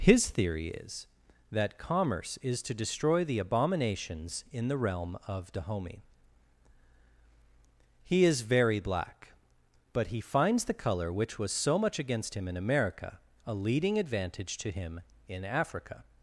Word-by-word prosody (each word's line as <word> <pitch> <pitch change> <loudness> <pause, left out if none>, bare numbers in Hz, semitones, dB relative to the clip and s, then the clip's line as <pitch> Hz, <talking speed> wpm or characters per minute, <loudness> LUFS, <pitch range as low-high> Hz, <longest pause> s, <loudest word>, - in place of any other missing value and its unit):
His 225 +5 +9
theory 80 -2 -1
is, - - -9 0.5
that 105 -2 0
commerce 185 +3 -1
is 125 -2 -2
to - - -4
destroy 150 +10 +2
the 135 -9 -1
abominations 95 - 0
in 120 -1 -3
the 140 +2 0
realm 90 -7 -2
of 95 -2 -7
Dahomey. 100 -5 -7 2.0
He 180 0 +6
is 155 -7 +5
very 115 -2 +4
black, 95 -5 -5 0.6
but - - +1
he 115 - -5
finds 175 - +3
the 230 - -1
color 90 - -2
which 110 +3 -2
was 105 -3 -2
so 145 +4 +3
much 215 -3 +1
against 120 -7 -2
him 100 -5 -5
in 90 0 -5
America 105 - 0 0.3
a - - -5
leading 145 - +1
advantage 100 - -3
to 110 - -4
him 85 -4 -8 0.3
in 95 0 -8
Africa. 95 - -3
110 Hz, 145 wpm, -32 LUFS, 95-140 Hz, 2.0 s, His